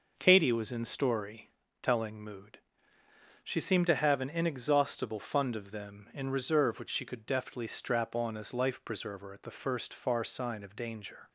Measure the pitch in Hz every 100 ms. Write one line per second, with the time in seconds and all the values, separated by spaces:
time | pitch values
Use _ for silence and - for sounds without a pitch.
0 | _ _ - 185 147 117 107 120 117 -
1 | 135 113 101 113 - _ _ _ - 117
2 | 110 107 107 98 101 - _ _ _ _
3 | _ _ - - - 160 - 185 175 147
4 | 151 135 131 165 170 135 123 143 139 -
5 | 110 107 - 147 135 110 98 104 101 101
6 | - 151 135 131 127 156 131 - 117 -
7 | 123 120 - 131 - 127 113 - - 120
8 | 113 120 117 110 104 123 131 131 - 104
9 | 107 98 98 98 117 - 139 123 - -
10 | 131 120 113 - 123 110 101 101 117 113
11 | 104 - -